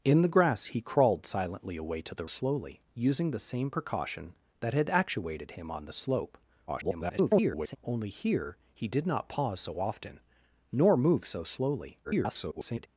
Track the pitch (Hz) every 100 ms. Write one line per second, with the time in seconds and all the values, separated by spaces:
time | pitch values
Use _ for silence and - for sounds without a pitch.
0 | 135 156 175 185 175 113 - 120 - -
1 | 127 87 - 101 90 95 98 82 80 82
2 | - - 80 - 131 143 71 - _ -
3 | 123 143 170 117 - 123 135 160 - 95
4 | 73 - 85 - _ _ 113 135 151 180
5 | 185 - 82 78 76 - 82 80 76 -
6 | - 127 - - _ _ - 69 - 85
7 | 87 - 165 202 160 76 76 - - 120
8 | 104 - 220 170 73 - _ _ 110 135
9 | 170 135 - - 131 92 - 82 98 -
10 | 73 65 _ _ _ _ _ 120 185 147
11 | 147 165 - 92 80 - 131 135 71 -
12 | - 208 117 - 85 - - 117 -